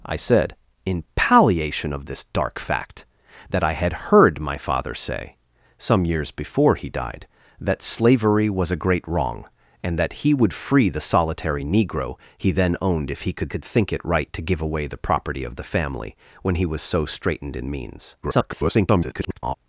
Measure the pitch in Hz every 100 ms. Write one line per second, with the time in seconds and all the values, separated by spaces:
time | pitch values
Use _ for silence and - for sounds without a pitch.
0 | - 80 - 117 71 - _ _ - 90
1 | - - - 247 143 85 78 - 73 71
2 | 69 67 - - 65 - - 64 - -
3 | - _ _ - - 95 80 80 87 -
4 | - 208 120 73 73 71 - 65 - 57
5 | - 62 - _ _ _ _ _ - 107
6 | 85 80 73 - 73 - 147 98 69 67
7 | 58 - - _ _ _ 90 - - -
8 | 117 127 107 104 107 95 85 87 92 90
9 | - 85 64 55 - _ _ _ 92 82
10 | 82 - 151 143 107 - - 139 101 71
11 | - 92 82 78 82 71 71 101 92 82
12 | 64 64 - _ 98 85 90 85 95 82
13 | 69 69 98 - 73 90 - 123 98 76
14 | - 82 76 - 80 76 78 78 73 -
15 | - 80 - 67 60 58 - 98 73 64
16 | 53 - _ - 98 87 90 78 - 87
17 | 76 - 92 78 73 65 64 71 55 -
18 | - - - 110 - - - 113 98 95
19 | 80 - - - 64 67